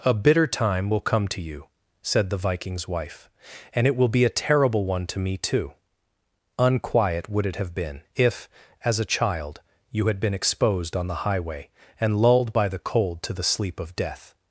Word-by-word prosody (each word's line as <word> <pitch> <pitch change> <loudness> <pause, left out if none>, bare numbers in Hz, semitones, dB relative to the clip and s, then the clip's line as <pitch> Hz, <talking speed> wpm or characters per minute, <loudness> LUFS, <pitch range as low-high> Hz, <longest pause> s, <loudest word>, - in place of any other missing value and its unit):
A 125 -2 +5
bitter 150 +10 +5
time 105 -4 0
will 105 0 +1
come 110 -3 +1
to 105 -2 -5
you," 75 -4 -11 0.3
said 100 - +2
the 100 - -2
Viking's 90 -1 -4
wife," 85 -4 -7 0.4
and 120 +1 +3
it 140 -2 +2
will 125 -1 +4
be 125 +2 +4
a 120 - +1
terrible 135 -9 +3
one 90 -1 -2
to 95 - -6
me 95 0 -3
too! - - -1 0.9
Unquiet 115 -8 +2
would 105 -1 0
it 95 -1 -4
have 95 -4 -5
been, 80 -5 -6
if, 125 -2 +2 0.4
as 115 -2 +2
a 110 - -2
child, 80 -6 -1 0.3
you 110 0 0
had 100 -3 -1
been 105 -3 0
exposed 95 -3 +1
on 90 -1 -2
the 85 +2 -5
highway, 85 -8 -3 0.3
and 110 -1 +1
lulled 120 -1 +5
by 105 -3 +2
the 95 -1 -6
cold 90 -3 -1
to - - -4
the 90 -1 -7
sleep 90 0 0
of 85 +2 -10
death! - - -6
100 Hz, 195 wpm, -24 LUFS, 90-115 Hz, 0.9 s, A